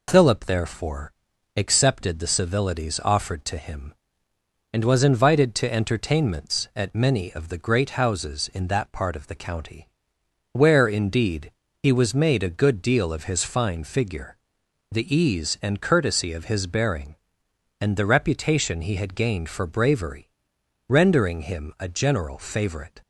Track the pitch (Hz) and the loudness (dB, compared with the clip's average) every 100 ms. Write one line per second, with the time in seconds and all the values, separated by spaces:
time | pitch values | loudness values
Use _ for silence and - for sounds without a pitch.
0 | - 185 160 107 - 90 82 - 82 71 | 6 6 6 4 0 -2 -2 -6 -8 -8
1 | 73 _ _ _ _ - 98 - 135 - | -12 _ _ _ _ -6 0 4 2 2
2 | 95 82 85 - 87 101 98 82 80 - | -6 -4 -2 -2 0 0 0 -2 -6 -4
3 | - 104 - 76 - - - 73 73 _ | 0 0 0 -8 -8 -10 -10 -12 -12 _
4 | _ _ _ _ _ _ _ 113 113 127 | _ _ _ _ _ _ _ -2 2 4
5 | 139 120 135 160 127 - 120 113 110 113 | 4 6 4 4 2 0 -2 -2 0 -2
6 | - 151 139 78 - - - - 95 107 | 0 0 0 -2 -4 -6 -6 -6 -4 0
7 | 131 120 87 - 80 87 - 117 135 - | 2 0 -4 -10 -8 -8 0 0 0 0
8 | 123 95 80 73 - 95 92 101 - - | 0 0 -6 -8 -8 -6 -2 -2 -2 -4
9 | 92 85 - - - 85 - 78 - _ | -4 -4 -12 -12 -8 -8 -10 -18 -20 _
10 | _ _ _ _ _ 120 156 151 117 104 | _ _ _ _ _ 4 6 6 4 2
11 | 101 123 107 78 - _ _ _ 139 123 | 0 2 0 -2 -8 _ _ _ 2 4
12 | 120 135 160 120 92 85 143 107 - 127 | 2 2 2 2 -2 2 2 2 0 0
13 | 85 80 - 113 - - 101 82 76 135 | 0 -4 -4 -4 -2 -2 -2 -4 -4 -4
14 | 107 73 - - _ _ _ _ _ 107 | -4 -6 -12 -20 _ _ _ _ _ -4
15 | - 147 165 87 - - 104 101 - 170 | 0 2 2 0 -2 -4 -4 -4 2 2
16 | 131 - 90 82 - 107 92 107 113 78 | 2 -2 -4 -8 -4 -4 -2 -2 -2 -4
17 | 71 - _ _ _ _ _ _ 104 98 | -10 -18 _ _ _ _ _ _ -2 0
18 | 101 139 - 143 - 156 - 82 82 95 | 2 2 2 -2 0 0 0 -4 -4 -4
19 | 101 92 117 95 82 - 90 110 120 143 | -6 -2 -2 -2 -6 -6 -4 0 2 2
20 | 80 76 _ _ _ _ _ _ - 135 | -2 -10 _ _ _ _ _ _ 2 4
21 | 185 156 95 82 76 82 73 - 92 - | 6 4 2 -2 -6 -8 -8 -10 -8 -2
22 | 135 123 73 67 - 110 104 78 - - | 0 0 -4 -10 -6 -4 -2 -4 -14 -20